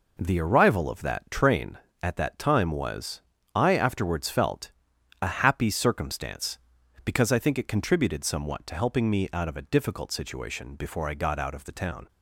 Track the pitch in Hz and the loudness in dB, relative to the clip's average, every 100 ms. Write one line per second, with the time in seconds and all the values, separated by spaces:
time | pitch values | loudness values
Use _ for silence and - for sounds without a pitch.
0 | _ - 85 87 82 131 208 101 69 57 | _ -6 0 0 4 6 6 4 -2 -4
1 | 71 53 _ - 139 92 53 - _ _ | -4 -4 _ 2 4 4 -2 -12 _ _
2 | 90 - 71 - 143 147 85 71 64 52 | -6 -2 -4 -2 2 4 2 0 -4 -6
3 | - - _ _ _ - 160 185 123 - | -10 -14 _ _ _ 2 4 4 2 0
4 | 87 80 - - 76 50 - _ _ _ | -2 0 0 0 0 -2 -14 _ _ _
5 | _ _ 92 - 127 - 113 - 120 - | _ _ -6 2 2 4 0 2 0 0
6 | 71 - 60 50 - - _ _ _ - | -6 -6 -8 -8 -8 -10 _ _ _ -6
7 | - - 113 120 151 135 - 107 - 175 | -4 2 4 4 2 -2 -2 -2 2 2
8 | 101 76 - 80 73 71 - 80 120 135 | 2 0 -4 -2 -4 -6 -8 -2 0 2
9 | 113 101 95 87 82 69 69 143 - - | 2 2 0 -2 -4 -6 0 0 0 -6
10 | 65 - - 64 57 - 64 69 78 85 | -8 -6 -8 -8 -10 -10 -12 -10 -8 -4
11 | 76 73 78 73 69 71 - - 90 69 | -4 -2 -2 -2 -4 -6 -14 -6 -6 -6
12 | - _ | -16 _